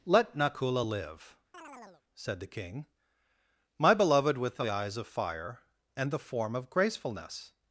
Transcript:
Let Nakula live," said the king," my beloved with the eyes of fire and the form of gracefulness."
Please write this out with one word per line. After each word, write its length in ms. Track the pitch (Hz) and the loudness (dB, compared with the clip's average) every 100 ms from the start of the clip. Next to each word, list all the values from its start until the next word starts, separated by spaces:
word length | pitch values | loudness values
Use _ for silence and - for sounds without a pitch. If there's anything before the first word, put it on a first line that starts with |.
Let 300 | - 202 233 | 4 4 4
Nakula 480 | 147 143 - 127 127 | 0 -2 0 -2 0
live," 540 | 113 104 76 82 - _ _ 349 311 262 208 170 _ - | 0 -4 -6 -12 -20 _ _ -20 -20 -18 -20 -20 _ -10
said 260 | - 92 | -8 -8
the 120 | 95 | -8
king," 320 | - 90 117 151 _ _ _ _ _ _ _ _ _ | -10 -10 -10 -12 _ _ _ _ _ _ _ _ _
my 160 | 156 | 4
beloved 440 | 208 185 143 143 135 | 6 6 6 4 0
with 200 | 123 - | -2 -2
the 120 | 117 | -2
eyes 280 | 101 104 107 | -2 -4 -6
of 100 | 104 | -6
fire 560 | - 92 82 90 123 _ _ _ | -4 -4 -4 -10 -14 _ _ _
and 140 | - 135 | -6 -4
the 80 | 143 | -4
form 380 | - 123 110 | -4 -4 -2
of 160 | 123 127 | -4 -2
gracefulness." 800 | 180 214 - 131 95 80 - - _ _ | 0 0 0 -8 -8 -10 -16 -16 _ _